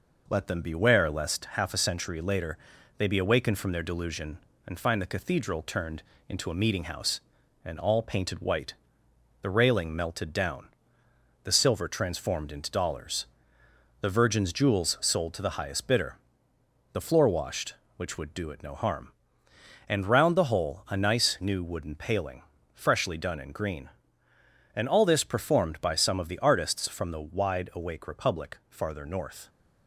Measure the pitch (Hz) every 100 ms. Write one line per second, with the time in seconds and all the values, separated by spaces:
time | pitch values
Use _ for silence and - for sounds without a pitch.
0 | _ _ - 101 - 87 82 80 113 110
1 | 80 76 76 - - - 95 - - 87
2 | - 82 87 98 82 78 - - - _
3 | 104 98 92 123 123 101 98 85 82 87
4 | 85 80 78 76 _ _ - 92 123 110
5 | 92 - - 180 107 82 - 101 82 80
6 | - _ - 92 - 85 110 95 82 76
7 | - - _ _ _ _ 85 80 90 110
8 | 110 101 90 - - 82 71 - _ _
9 | _ _ _ _ 101 101 123 110 80 80
10 | 85 - 80 78 90 69 95 _ _ _
11 | _ _ _ _ - - 139 98 - -
12 | 92 87 - 85 73 73 - 101 87 65
13 | - - - _ _ _ _ _ _ _
14 | 101 101 117 107 95 - 139 101 82 -
15 | - 101 82 - 95 87 71 69 - 123
16 | 69 - _ _ _ _ _ _ _ -
17 | - 165 135 85 67 - - - _ -
18 | 87 - 78 92 80 65 76 69 110 76
19 | - _ _ _ _ - - - - 104
20 | 95 127 165 175 151 104 76 73 - 98
21 | 101 120 - - 95 95 85 85 80 73
22 | - 107 73 64 - _ _ - - 120
23 | - 82 90 78 69 73 104 80 64 _
24 | _ _ _ _ _ _ _ - 123 190
25 | 202 151 - 117 - 143 85 78 87 78
26 | - 95 82 87 139 110 78 - - -
27 | 90 80 76 87 98 92 90 90 87 78
28 | - - 135 87 71 - _ - 82 76
29 | 73 92 71 - - _ _ _